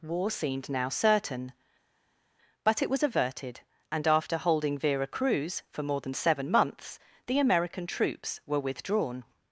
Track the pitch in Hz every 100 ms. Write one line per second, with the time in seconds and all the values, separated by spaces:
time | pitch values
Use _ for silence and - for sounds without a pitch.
0 | 156 175 185 - 143 135 131 135 131 -
1 | 220 214 - 123 127 - _ _ _ _
2 | _ _ _ _ _ _ - 220 269 254
3 | 262 165 127 - 131 120 _ _ _ 160
4 | 156 156 - 165 175 156 151 143 151 139
5 | 135 - 262 175 156 - _ - 143 143
6 | 135 135 170 143 139 220 151 - - -
7 | _ _ - 269 269 175 175 - 202 -
8 | 196 - - - - 147 135 135 - 208
9 | 139 123 120 _ _